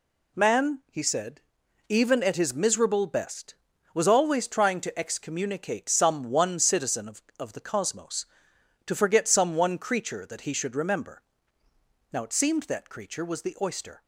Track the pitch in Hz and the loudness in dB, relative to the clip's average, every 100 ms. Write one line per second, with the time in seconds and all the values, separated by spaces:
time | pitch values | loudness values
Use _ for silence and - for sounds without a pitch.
0 | _ _ _ - 208 240 285 277 _ - | _ _ _ 2 4 6 2 -4 _ -4
1 | - 127 107 143 _ _ _ _ _ 214 | -2 -4 -6 -16 _ _ _ _ _ 2
2 | 233 262 190 170 160 123 214 220 226 202 | 4 4 2 2 0 2 0 2 2 2
3 | 190 127 - - - _ _ _ _ 165 | 0 -4 -6 -12 -16 _ _ _ _ 0
4 | 170 240 302 277 - - 202 185 180 - | 4 6 4 0 -2 2 2 2 -6 -6
5 | 165 - - 165 202 196 - 107 - - | -6 -8 -6 -6 -4 -6 -6 -8 -2 2
6 | 170 151 120 135 180 175 - 185 131 113 | 2 2 0 2 2 2 2 2 0 -6
7 | 107 107 _ - 113 - - 208 180 95 | -8 -16 _ -12 -12 -12 -4 -2 -2 -8
8 | 82 - - _ _ _ _ _ - 175 | -10 -10 -10 _ _ _ _ _ -8 0
9 | 202 220 - - 180 160 180 175 - 240 | 4 4 6 4 4 2 2 0 -4 -4
10 | - 107 92 113 - 135 131 127 170 196 | -4 -10 -12 -10 -6 -4 -4 -4 -2 -2
11 | 80 78 _ _ _ _ _ _ _ _ | -4 -16 _ _ _ _ _ _ _ _
12 | _ 135 113 - 285 320 - 110 _ - | _ -8 -4 -2 0 0 -2 -8 _ -16
13 | 98 - 170 165 185 - 190 - - - | -12 -10 -6 -6 -6 -4 -4 -4 -12 -18